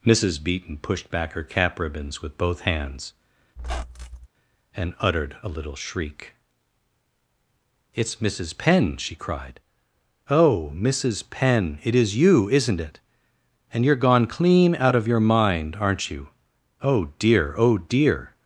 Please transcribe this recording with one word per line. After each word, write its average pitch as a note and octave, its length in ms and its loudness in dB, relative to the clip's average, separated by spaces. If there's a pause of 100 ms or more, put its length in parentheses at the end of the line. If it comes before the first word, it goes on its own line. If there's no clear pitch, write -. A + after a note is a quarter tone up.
Missus G#2 360 2
Beaton E2 380 -6
pushed - 340 -6
back E2 220 -6
her E2 100 -10
cap F2+ 360 -2
ribbons D2+ 440 -8
with D2+ 140 -14
both F2 240 -4
hands, C#2 520 -6 (1600)
and F2 220 -6
uttered E2 460 -2
a - 40 -8
little D#2 280 -10
shriek. - 580 -10 (1600)
"It's - 260 -4
Missus F#2 320 -4
Penn!" C3 460 2
she - 160 -8
cried. C2+ 460 -10 (680)
"Oh, C3+ 420 4
Missus G#2+ 520 -2
Penn, G#2 640 0
it A#2 100 -2
is A2 220 2
you, C3 340 4
isn't A#2 300 0
it? D#2 180 -10 (720)
And A#2+ 140 0
you're D3 80 4
gone B2 320 4
clean F3+ 480 4
out B2+ 220 2
of A2 100 0
your A#2 140 2
mind, G#2 560 2
aren't G2 340 -2
you? C#2+ 200 -12 (520)
Oh, A2 380 0
dear! G2+ 360 2
oh, A#2 220 2
dear!" F#2 560 -2 (120)